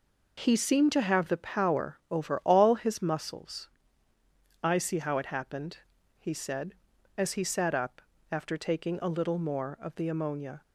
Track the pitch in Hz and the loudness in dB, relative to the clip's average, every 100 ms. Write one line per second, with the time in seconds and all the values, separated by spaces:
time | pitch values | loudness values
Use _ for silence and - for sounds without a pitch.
0 | _ _ _ - - 226 - 269 294 285 | _ _ _ -2 2 2 4 4 4 4
1 | 196 190 170 170 - - 190 143 - - | 2 2 2 -4 -2 0 2 0 -2 -10
2 | _ 170 151 143 - 185 214 233 226 - | _ -6 -2 -2 4 8 8 6 0 -2
3 | 170 156 - - - - - _ _ _ | -2 -2 -4 -14 -14 -16 -16 _ _ _
4 | _ _ _ _ _ _ 165 180 - 170 | _ _ _ _ _ _ 2 2 0 -2
5 | 147 139 135 139 131 139 156 - _ _ | 0 -2 -2 -6 -6 -8 -8 -12 _ _
6 | _ _ - 156 - 135 165 - _ _ | _ _ -8 -8 -6 -6 -8 -14 _ _
7 | _ - 190 - 180 - 170 143 127 - | _ -4 -2 -2 -2 0 0 0 -2 -8
8 | _ _ _ 156 - 156 - 160 175 170 | _ _ _ -6 -4 -4 0 -2 -2 -2
9 | 180 165 165 170 160 139 131 147 135 - | -2 -2 0 0 -2 -2 -4 -8 -12 -6
10 | 165 160 156 147 139 143 _ | -4 -2 -2 -4 -8 -12 _